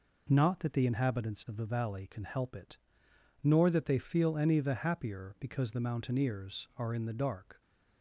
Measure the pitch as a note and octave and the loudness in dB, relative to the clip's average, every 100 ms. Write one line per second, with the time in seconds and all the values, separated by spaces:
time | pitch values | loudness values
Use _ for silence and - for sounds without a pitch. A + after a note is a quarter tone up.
0 | _ _ - C#3 D#3+ F#3 D3+ - B2+ A#2 | _ _ 2 4 4 2 -2 2 2 2
1 | C3 A#2+ A2 G#2 - G#2 A2 A#2+ A#2 G2 | 0 0 -4 -6 -8 -8 -4 -2 -2 -6
2 | G2 - G2 C3 B2+ F#2+ - - _ _ | -10 -10 -6 -4 -4 -8 -14 -20 _ _
3 | _ _ _ _ C#3+ D#3 F3 E3 - C3 | _ _ _ _ 4 6 6 4 2 -2
4 | - E3+ E3 D#3 D#3 D#3 C#3 B2 E3 F3 | 0 2 2 2 2 4 2 -2 -2 -2
5 | A#2 G2 F#2+ - B2 - B2 A#2+ A#2+ A#2+ | -6 -6 -12 -10 -8 -4 -2 -2 -2 -2
6 | A2 B2 C#3 G2+ G2 - - - A#2 A#2 | -2 0 0 -2 -8 -10 -12 -6 -4 -2
7 | A2+ A2+ C3+ F#2+ - - _ _ _ _ | -4 -2 -4 -4 -12 -20 _ _ _ _